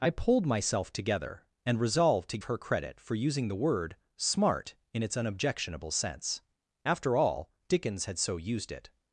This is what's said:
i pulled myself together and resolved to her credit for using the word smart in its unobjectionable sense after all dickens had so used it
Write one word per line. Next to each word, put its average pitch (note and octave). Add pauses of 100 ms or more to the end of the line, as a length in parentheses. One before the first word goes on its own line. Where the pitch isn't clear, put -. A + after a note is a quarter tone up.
i C3
pulled A#3
myself G#2+
together G2 (180)
and A#2+
resolved A#2
to A#2
her A#2
credit D2+
for -
using C3
the G2
word G2 (200)
smart - (180)
in A#2
its A2
unobjectionable F#2+
sense - (420)
after C#3
all G#2+ (200)
dickens A#2
had F#2
so F#2+
used G2
it C2 (220)